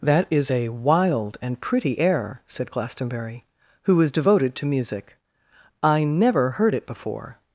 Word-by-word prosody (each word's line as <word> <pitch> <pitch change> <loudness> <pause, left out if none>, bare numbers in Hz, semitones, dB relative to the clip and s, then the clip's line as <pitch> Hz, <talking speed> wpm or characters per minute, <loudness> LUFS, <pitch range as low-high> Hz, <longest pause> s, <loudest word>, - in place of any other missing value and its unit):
'That 150 +5 +4
is 145 -3 +2
a 120 -3 0
wild 135 - +1
and 125 0 -6
pretty 250 - -1
air,' 140 - 0
said 125 - -6
Glastonbury, 120 -1 -7 0.4
who 190 - +4
was 160 -4 +4
devoted 155 -5 +3
to 145 - -5
music. 125 -8 -4 0.6
'I 155 0 +4
never 150 - +3
heard 220 +8 +2
it - - -4
before. - - -10
140 Hz, 150 wpm, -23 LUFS, 120-165 Hz, 0.6 s, That